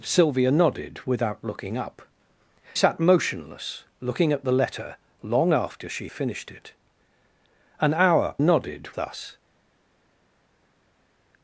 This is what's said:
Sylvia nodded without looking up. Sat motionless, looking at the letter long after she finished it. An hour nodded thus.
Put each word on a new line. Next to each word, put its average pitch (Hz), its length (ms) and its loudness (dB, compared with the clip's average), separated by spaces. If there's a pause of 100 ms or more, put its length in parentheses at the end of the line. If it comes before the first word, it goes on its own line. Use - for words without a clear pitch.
Sylvia 131 460 4
nodded 135 560 2
without 117 380 -2
looking 107 340 -6
up. 113 240 -8 (720)
Sat - 260 2
motionless, 165 840 0 (160)
looking 147 320 0
at 139 120 -4
the 131 80 0
letter 127 460 -2 (240)
long 131 300 2
after 107 360 -2
she 92 220 -10
finished - 400 -6
it. - 240 -20 (1040)
An 151 140 2
hour 160 440 4
nodded 135 560 2
thus. - 420 -8 (2000)